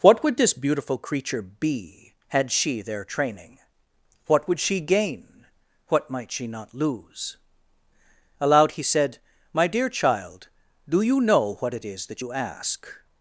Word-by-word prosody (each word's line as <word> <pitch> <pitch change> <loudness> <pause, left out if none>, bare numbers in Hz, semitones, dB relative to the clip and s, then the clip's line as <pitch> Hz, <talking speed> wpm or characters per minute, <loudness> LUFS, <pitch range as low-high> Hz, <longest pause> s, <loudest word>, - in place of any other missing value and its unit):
What 210 +7 +9
would 300 -6 +2
this 240 -5 +6
beautiful 140 0 -2
creature 130 -3 -4
be, 105 - -6 0.2
had 135 -3 +1
she 115 -1 +2
their 105 -2 -7
training? 105 - -5 0.7
What 150 -1 +3
would 175 -3 0
she 195 -1 +1
gain? 185 +1 -1 0.4
What - - +2
might 125 -4 -7
she 125 - -4
not 110 -1 -11
lose? 125 - -4 1.0
Aloud 150 +2 +7
he 155 - -8
said, 140 -3 +2 0.3
"My 165 +2 +4
dear 245 +7 0
child, 90 - -1 0.4
do 175 +3 +3
you 260 +5 +3
know 210 - +4
what 125 -1 -3
it 115 - -9
is 95 -2 -8
that 110 - -9
you 125 -1 -7
ask?" 130 -1 -4
135 Hz, 155 wpm, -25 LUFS, 110-165 Hz, 1.0 s, What